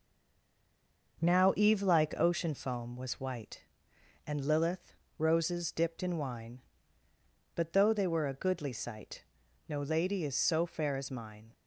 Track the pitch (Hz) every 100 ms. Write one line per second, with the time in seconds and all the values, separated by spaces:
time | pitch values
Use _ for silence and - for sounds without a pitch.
0 | _ _ _ _ _ _ _ _ _ _
1 | _ - 165 180 185 - 208 208 196 165
2 | 156 - 170 170 170 147 135 123 120 123
3 | 127 - 131 123 107 - _ _ _ _
4 | - _ - 147 139 156 165 185 - -
5 | _ - 160 165 160 175 170 - 165 -
6 | 185 170 139 117 113 127 _ _ _ _
7 | _ _ _ _ _ - 165 196 208 214
8 | 190 165 147 135 185 180 143 123 - 107
9 | - - _ _ _ _ - 147 143 160
10 | 180 196 151 - - 165 170 - 147 135
11 | 139 127 110 107 113 _